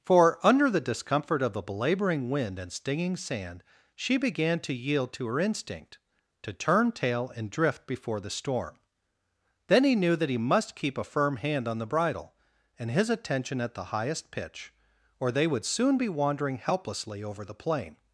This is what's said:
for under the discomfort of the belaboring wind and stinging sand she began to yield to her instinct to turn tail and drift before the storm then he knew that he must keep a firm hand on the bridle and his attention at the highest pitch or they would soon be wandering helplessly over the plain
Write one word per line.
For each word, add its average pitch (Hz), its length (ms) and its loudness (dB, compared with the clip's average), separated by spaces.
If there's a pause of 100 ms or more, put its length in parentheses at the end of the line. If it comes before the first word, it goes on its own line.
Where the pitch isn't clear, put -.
for 170 400 6
under 269 260 6
the 190 120 2
discomfort 143 600 -2
of 120 120 0
the 101 80 -4
belaboring 139 680 -2
wind 120 280 -2
and 90 160 -10
stinging 175 440 -4
sand 92 460 -8 (320)
she - 220 0
began 170 440 0
to - 120 -6
yield 131 400 -2
to 127 140 -6
her 120 120 -2
instinct 160 600 -4 (420)
to 107 120 -10
turn 220 380 2
tail 123 440 -2
and 110 160 -6
drift 156 340 0
before 117 340 -4
the 101 120 -8
storm 110 480 -4 (880)
then 233 160 8
he 277 120 4
knew 175 200 4
that 156 140 0
he 127 80 0
must 143 380 2
keep 143 220 -4
a 113 60 -4
firm 143 340 0
hand 139 300 -2
on 113 100 -2
the 113 100 -4
bridle 139 480 -2 (440)
and 117 120 -6
his 202 200 2
attention 135 500 -2
at 120 140 -4
the 92 180 -8
highest 117 400 -4
pitch - 420 -10 (460)
or 127 120 0
they 143 140 2
would 139 200 0
soon 262 320 2
be 240 100 0
wandering 143 500 -2
helplessly 107 640 -4
over 104 220 -8
the 104 100 -12
plain 113 440 -4 (160)